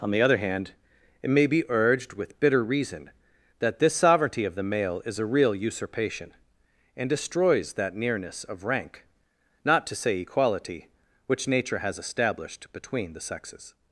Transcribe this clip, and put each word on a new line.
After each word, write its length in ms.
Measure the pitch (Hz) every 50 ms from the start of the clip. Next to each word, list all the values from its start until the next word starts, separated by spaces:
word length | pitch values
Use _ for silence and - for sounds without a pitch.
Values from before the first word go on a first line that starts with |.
On 100 | - 104
the 100 | 104 107
other 160 | 120 135 131
hand, 340 | 98 104 95 95 95 95 - - _ _ _ _ _ _ _ _ _
it 80 | - -
may 180 | 135 143 147
be 220 | 139 151 165 - -
urged 440 | 123 110 110 117 131 131 127 - -
with 260 | 98 95 - - _
bitter 240 | 147 143 135 127 113
reason, 480 | 107 135 143 131 - 90 78 71 - _ _ _ _ _ _ _ _ _ _
that 180 | 117 113 -
this 180 | - 156 160 -
sovereignty 480 | - - 170 170 160 151 120 - 120 107
of 120 | 95 87
the 80 | 98 98
male 380 | 98 104 104 101 92 87 95 -
is 140 | 117 101 101
a 60 | 110
real 280 | 107 123 143 139 120 101
usurpation, 800 | 95 104 110 - - 107 - - 117 110 98 - - 85 - _ _ _ _ _ _ _ _ _ _ _ _ _
and 120 | - 127 131
destroys 640 | 151 143 - - - 170 185 180 151 107 80 - -
that 220 | - 98 95 90
nearness 480 | 104 117 120 117 101 92 80 - - -
of 200 | - 107 87 98
rank, 420 | 110 131 123 80 73 - - _ _ _ _ _ _ _ _ _ _ _ _ _
not 200 | 143 160 156 -
to 80 | - 107
say 240 | - - 123 101 90
equality, 680 | 87 - - 135 135 120 101 90 - - 90 78 - _ _ _ _ _ _ _ _
which 220 | - 131 - -
nature 320 | 135 131 127 120 - - 98
has 180 | 104 101 87
established 760 | 80 - - - 123 120 110 92 - 80 - - - - -
between 420 | - - - - - 127 101 85 80
the 60 | 80
sexes. 540 | - - 92 85 - - - - - - _ _ _ _